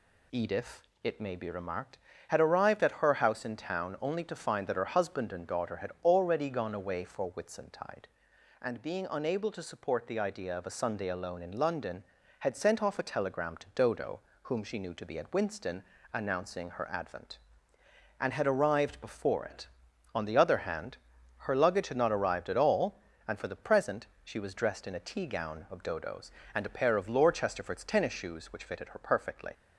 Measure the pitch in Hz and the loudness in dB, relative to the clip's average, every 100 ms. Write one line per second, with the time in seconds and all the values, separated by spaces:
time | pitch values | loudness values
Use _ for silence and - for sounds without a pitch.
0 | _ _ _ 123 107 101 - - _ _ | _ _ _ -2 0 0 -2 -16 _ _
1 | 117 - 104 90 87 87 87 87 135 - | -6 -4 -6 -6 -6 -6 -4 -4 -6 -18
2 | - - - 160 160 175 208 208 156 - | -20 -20 2 4 6 8 6 6 2 4
3 | 151 139 117 113 117 110 - 87 90 95 | 4 6 4 4 -4 -8 -2 -2 -2 -4
4 | 135 165 165 156 - 104 95 95 95 180 | -4 -4 -6 -4 0 0 0 0 4 4
5 | 175 143 113 90 85 87 87 87 98 - | 2 -2 -4 -6 -4 -2 -2 -6 -10 2
6 | 170 185 180 160 143 127 110 104 95 90 | 6 6 6 2 2 -2 -2 -4 -2 -4
7 | 90 - 92 87 - - - - - - | -4 -4 -4 -4 -10 -12 -14 -14 -14 -14
8 | - _ _ _ _ _ 120 120 143 185 | -20 _ _ _ _ _ -8 -6 -4 -4
9 | 190 147 156 190 208 185 165 - - 120 | -4 -2 0 0 -2 -6 -12 -8 0 0
10 | - 113 101 98 92 90 92 - 120 107 | 0 -2 -2 -2 -4 -4 -4 -2 -2 0
11 | 95 90 90 90 87 101 156 165 101 90 | -2 -2 -4 -6 -8 -2 0 0 -6 -8
12 | - _ _ _ 139 - 208 220 208 - | -14 _ _ _ -4 2 2 2 0 -2
13 | - 120 95 90 82 82 - - 123 107 | -4 -2 -2 -2 -6 -6 -8 2 2 2
14 | 58 98 _ _ - 120 101 110 92 85 | -6 -10 _ _ -4 -4 -2 -6 -6 -8
15 | 90 80 82 185 208 - 92 90 - - | -8 -8 -2 0 0 -2 -6 -6 -12 -20
16 | - 117 104 92 92 92 87 - - 90 | -8 -4 0 -2 -2 -8 -8 -6 -4 -4
17 | 82 - - - _ - _ _ _ - | -6 -12 -16 -20 _ -20 _ _ _ -20
18 | - _ 135 123 139 131 151 147 147 - | -20 _ -2 2 2 4 4 4 2 -2
19 | - - 147 90 - - - - _ _ | -16 -2 0 0 -4 -12 -18 -20 _ _
20 | _ 113 107 117 170 123 95 82 104 - | _ -4 2 4 6 4 0 -4 -6 -14
21 | _ - - - - 135 160 190 - 127 | _ -20 -20 -10 -2 4 4 4 -2 0
22 | 117 104 98 90 85 95 147 101 190 - | 2 2 2 0 0 2 4 4 0 -4
23 | _ _ - 107 101 101 - 214 - 101 | _ _ -6 -4 -6 -8 2 2 2 -8
24 | - _ - 113 101 95 110 98 - 90 | -12 _ -8 -6 -6 0 0 0 -8 -8
25 | - - 165 85 80 80 85 92 - 80 | -6 -6 -4 -4 -4 -8 -12 -8 -6 -4
26 | 52 50 - - - 107 98 - 127 107 | -6 -10 -14 -20 -8 -6 -6 0 2 2
27 | 95 123 160 160 113 - - 90 - 214 | 2 4 4 4 -4 -4 -8 -8 0 2
28 | 147 - 92 82 - - - 90 - - | 2 -4 -8 -10 -12 -14 -10 -10 -8 -14
29 | - 117 - - 50 - _ | 0 2 2 -8 -12 -12 _